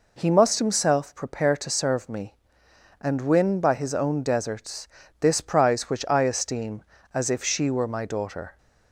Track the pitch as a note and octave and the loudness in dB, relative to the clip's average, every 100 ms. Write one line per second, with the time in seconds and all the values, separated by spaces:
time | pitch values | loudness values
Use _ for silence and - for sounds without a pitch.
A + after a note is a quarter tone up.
0 | _ - E3+ F3 A#3 - A3 - E3+ C#3+ | _ -2 4 4 4 2 0 0 2 2
1 | C#3+ - - - D3 C#3+ - - C#3 B2+ | 0 -14 -12 -2 0 0 -2 -2 0 -2
2 | - A2 G2+ _ _ _ _ _ _ _ | -4 -10 -10 _ _ _ _ _ _ _
3 | C#3+ C#3 C3 E3 F#3+ G3 E3+ B2 C#3 C3+ | -4 -2 2 4 4 2 2 2 -2 -2
4 | C#3+ D3 C3 A#2+ A2+ A2 - - - - | 0 0 0 -2 -2 -8 -10 -16 -16 -20
5 | - _ D3+ D#3 - D#3+ B2+ A#2+ - C3 | -20 _ 0 0 0 4 4 2 -2 -6
6 | - C#3 C3 A#2+ - B2 A2 G#2+ _ _ | 0 2 2 -2 -6 -6 -6 -10 _ _
7 | _ C3 B2 B2+ - - C#3+ B2+ A#2 A2+ | _ -6 -2 -2 -2 -2 0 0 -2 -4
8 | A2+ G#2+ G2+ F2+ F2 _ _ _ _ | -4 -4 -4 -8 -12 _ _ _ _